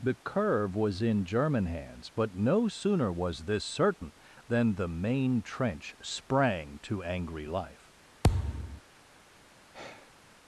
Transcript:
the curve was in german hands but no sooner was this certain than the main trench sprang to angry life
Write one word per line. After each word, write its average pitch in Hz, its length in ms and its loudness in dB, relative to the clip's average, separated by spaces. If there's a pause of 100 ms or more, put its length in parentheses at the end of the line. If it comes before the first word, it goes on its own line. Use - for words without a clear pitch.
the 127 120 2
curve 117 600 0
was 104 280 2
in 107 220 4
german 113 420 2
hands 78 420 -8
but 110 240 -2
no 139 340 4
sooner 180 460 2
was 85 320 -2
this 101 220 0
certain 160 480 0 (340)
than 117 280 2
the 90 120 0
main 120 540 0
trench - 600 -4
sprang 92 840 0
to 98 180 -4
angry 85 440 -4
life - 460 -6 (2500)